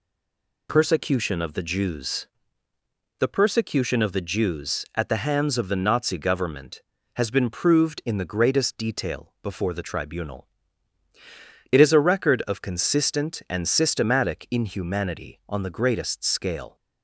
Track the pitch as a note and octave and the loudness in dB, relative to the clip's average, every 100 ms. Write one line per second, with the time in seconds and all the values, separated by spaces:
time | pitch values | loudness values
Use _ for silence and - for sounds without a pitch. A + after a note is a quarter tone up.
0 | _ _ _ _ _ _ - D#3 D#3 D#3+ | _ _ _ _ _ _ 2 4 4 0
1 | - C3 - F2 E2 D#2 E2 F#2 G2 D2+ | 2 -2 0 -2 -2 -4 -4 -2 -2 -2
2 | C2 - - _ _ _ _ _ _ _ | -6 -8 -10 _ _ _ _ _ _ _
3 | _ _ C3 - G#3 - - C#3+ B2+ A#2+ | _ _ -2 2 2 2 0 0 2 2
4 | G#2+ F2+ E2 G2+ G#2 D#2 C#2+ - - - | 2 0 -2 0 0 0 -4 -6 -4 -4
5 | A2+ A2 C3+ C#3+ D3+ B2 F#2+ F#2+ G2 A#2+ | -2 -2 0 0 0 -2 -2 0 2 0
6 | - E2+ F2+ F#2 F2 C#2+ C#2 - _ _ | -2 -2 -2 0 -2 -6 -14 -20 _ _
7 | _ - A2+ C3 B2 - F3 E3 D#3+ D3+ | _ -4 0 2 0 0 4 4 4 -2
8 | - G#2 F2 G#2 B2 C3+ B2 - A2 - | -4 -2 -2 2 4 4 -2 -4 -6 -4
9 | F2+ D2 - _ G2+ - F#2+ E2+ E2 F2 | -6 -6 -12 _ -10 -2 -2 -2 -6 -6
10 | D2+ E2 D#2 B1+ _ _ _ _ _ _ | -6 -6 -8 -10 _ _ _ _ _ _
11 | _ _ - - - - _ C3 D3 D#3 | _ _ -20 -20 -20 -20 _ 6 8 8
12 | D3+ F#3 D#3+ B2 - G2+ - F2+ - D3 | 4 2 2 0 0 -6 -4 -4 0 0
13 | C#3+ D3 D#3 - - F2+ E2+ - D#3+ - | 0 -2 -4 -6 -8 -4 0 0 0 2
14 | A2 C3 G2+ D#2 - A#2+ A2 G2+ E2+ G2+ | 2 2 0 -4 -4 -2 -2 -4 -4 -2
15 | F#2+ E2+ C#2+ - - G2+ F#2 E2+ B2+ G2+ | -2 -6 -12 -20 -6 -4 -4 0 0 0
16 | D#2+ - - - F#2+ D#2+ A#1+ _ _ _ | -4 -6 -4 -4 -4 -6 -10 _ _ _